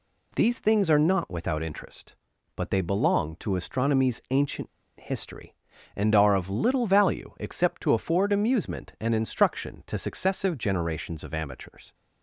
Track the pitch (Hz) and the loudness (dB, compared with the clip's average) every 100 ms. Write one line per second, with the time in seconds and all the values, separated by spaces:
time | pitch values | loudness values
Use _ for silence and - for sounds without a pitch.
0 | _ _ _ - 220 240 - 220 165 151 | _ _ _ 0 0 2 2 2 4 4
1 | 156 190 - 85 - 78 80 - 64 - | 4 2 -2 -4 -2 -2 -2 -6 -12 -16
2 | - _ _ _ _ - 90 98 87 98 | -20 _ _ _ _ -6 -2 0 0 0
3 | 151 170 80 80 107 92 - - 139 135 | 2 0 -2 -6 -2 -2 -2 -2 0 2
4 | 131 117 _ 135 143 - - _ _ - | 0 -2 _ 0 0 -4 -10 _ _ -20
5 | - 135 - - - _ _ _ - - | -6 -6 -6 -12 -14 _ _ _ -14 0
6 | 107 104 104 98 92 101 208 262 220 196 | 4 6 6 4 0 0 0 0 2 4
7 | 190 67 - - 101 - 175 - 160 117 | 4 0 -8 -10 -8 -2 -2 0 0 0
8 | - 165 196 202 220 262 - 78 - _ | 2 0 2 0 2 0 -2 -6 -8 _
9 | 117 110 110 - 196 - - 55 - 107 | -2 0 -2 2 2 2 -10 -12 -6 -4
10 | 104 - 190 190 190 147 104 92 82 80 | -4 -2 -2 0 -2 -2 0 0 0 -2
11 | - 80 76 78 76 65 - - - _ | -4 -8 -4 -6 -6 -8 -14 -18 -20 _
12 | _ _ | _ _